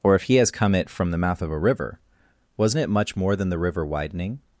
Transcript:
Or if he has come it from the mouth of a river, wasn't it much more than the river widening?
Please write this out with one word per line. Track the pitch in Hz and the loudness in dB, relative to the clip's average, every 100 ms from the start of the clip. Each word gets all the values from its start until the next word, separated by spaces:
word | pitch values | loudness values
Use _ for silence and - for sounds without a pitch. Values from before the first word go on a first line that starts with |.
Or | 101 | 4
if | 95 | 2
he | - | 4
has | 127 110 | 2 2
come | - 104 | 2 2
it | 92 - | 2 -2
from | - 87 | -4 -2
the | 85 | 0
mouth | 90 90 | -2 -2
of | 82 | -4
a | 78 | 0
river, | 98 135 60 - _ _ _ _ _ - | 0 0 -6 -10 _ _ _ _ _ -2
wasn't | 110 143 | 0 0
it | 135 | 0
much | 104 104 | 0 0
more | - 95 | -2 0
than | 98 92 | 0 0
the | 85 | 0
river | 87 85 | -2 -2
widening? | 76 73 76 87 92 135 _ _ | -4 -4 -4 -6 -6 -8 _ _